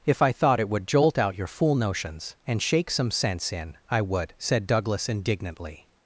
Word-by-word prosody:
"If 145 Hz, 0 st, +2 dB
I 140 Hz, -2 st, +6 dB
thought 125 Hz, 0 st, +3 dB
it 110 Hz, -2 st, -1 dB
would 105 Hz, -3 st, -3 dB
jolt 150 Hz, +5 st, +4 dB
out 100 Hz, -1 st, 0 dB
your 95 Hz, -3 st, -5 dB
fool 150 Hz, -, +1 dB
notions 95 Hz, -9 st, -4 dB
and 115 Hz, -4 st, -2 dB
shake 165 Hz, +2 st, +2 dB
some 130 Hz, -6 st, 0 dB
sense 95 Hz, -7 st, -1 dB
in, 80 Hz, -2 st, -9 dB
I 115 Hz, -2 st, +2 dB
would," 95 Hz, -4 st, -3 dB
said 115 Hz, -6 st, 0 dB
Douglas 110 Hz, -2 st, 0 dB
indignantly. 90 Hz, -8 st, -5 dB
105 Hz, 200 wpm, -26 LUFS, 95-125 Hz, -, I